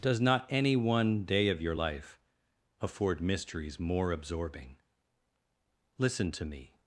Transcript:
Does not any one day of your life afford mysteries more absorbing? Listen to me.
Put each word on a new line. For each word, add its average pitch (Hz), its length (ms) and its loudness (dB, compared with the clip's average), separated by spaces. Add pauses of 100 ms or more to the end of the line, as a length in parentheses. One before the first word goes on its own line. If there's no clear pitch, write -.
Does 127 180 2
not 127 300 4
any 135 260 2
one 113 500 2
day 98 240 4
of 85 120 0
your 82 140 0
life 80 480 -4 (600)
afford 95 400 -2
mysteries 85 600 -4
more 90 320 0
absorbing? 78 640 -6 (1200)
Listen 123 320 0
to 78 140 -8
me. 73 300 -12 (120)